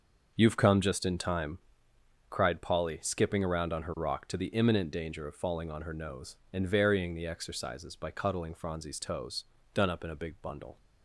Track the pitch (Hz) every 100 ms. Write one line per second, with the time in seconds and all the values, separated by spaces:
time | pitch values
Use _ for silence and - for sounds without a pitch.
0 | _ _ _ - 107 - 104 98 95 90
1 | 92 87 - 85 76 85 _ _ _ _
2 | _ _ _ - 92 87 - 87 85 78
3 | - - 107 101 92 87 85 82 82 82
4 | 78 69 - 90 90 113 117 107 82 85
5 | 80 78 73 - 90 85 82 78 82 80
6 | 78 65 - - _ 95 92 104 104 98
7 | 87 82 82 82 - - 69 65 80 -
8 | 78 - 101 92 82 80 85 80 78 -
9 | - 80 60 - - _ _ - 95 85
10 | 85 76 82 78 78 71 - - _ _